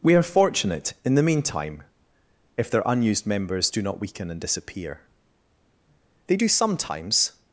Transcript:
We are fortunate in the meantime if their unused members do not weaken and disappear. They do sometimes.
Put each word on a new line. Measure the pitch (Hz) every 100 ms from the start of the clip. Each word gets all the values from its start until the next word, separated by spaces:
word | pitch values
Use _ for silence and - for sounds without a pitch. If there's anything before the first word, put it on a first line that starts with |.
We | 160
are | 175
fortunate | 165 190 190 123 101 82 - -
in | 123
the | 139
meantime | 160 156 139 78 76 73 - _ _ _ _ _ _ -
if | 113
their | 113 -
unused | 123 113 101 107
members | 101 92 92 87
do | 113
not | 98 -
weaken | 104 - 87
and | 85
disappear. | - - - 98 82 71 _ _ _ _ _ _ _ _ _ _ _ _ -
They | 190
do | 220
sometimes. | - 226 185 - 78 87 - - _ _